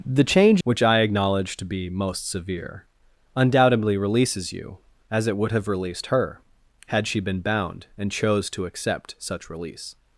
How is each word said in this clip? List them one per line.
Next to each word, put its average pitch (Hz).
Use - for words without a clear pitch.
The 131
change 196
which 123
I 113
acknowledge 98
to 95
be 92
most 95
severe, 90
undoubtedly 123
releases 101
you, -
as 110
it 101
would 107
have 104
released 92
her, 101
had 107
she -
been 95
bound 92
and 101
chose 104
to 92
accept -
such -
release. 82